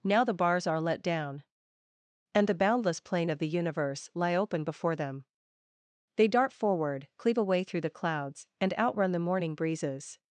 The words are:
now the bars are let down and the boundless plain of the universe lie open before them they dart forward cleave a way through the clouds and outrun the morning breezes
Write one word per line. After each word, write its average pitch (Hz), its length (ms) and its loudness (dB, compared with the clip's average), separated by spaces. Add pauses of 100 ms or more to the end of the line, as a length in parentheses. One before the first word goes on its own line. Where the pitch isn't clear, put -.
now 202 200 2
the 233 100 0
bars 175 320 0
are 160 160 0
let 165 200 -2
down 147 420 -4 (880)
and 208 140 4
the 202 80 0
boundless 196 440 0
plain 170 300 -2
of 151 100 -4
the 160 80 -2
universe 156 680 -4
lie 175 220 0
open 180 280 -2
before 165 320 -2
them 135 300 -8 (880)
they 220 120 6
dart 247 240 2
forward 151 560 0 (100)
cleave 233 200 0
a 220 60 2
way 185 200 2
through 175 180 -4
the 156 80 -2
clouds 147 580 -6 (120)
and 190 180 2
outrun 208 340 2
the 170 80 2
morning 170 360 0
breezes 151 640 -4 (180)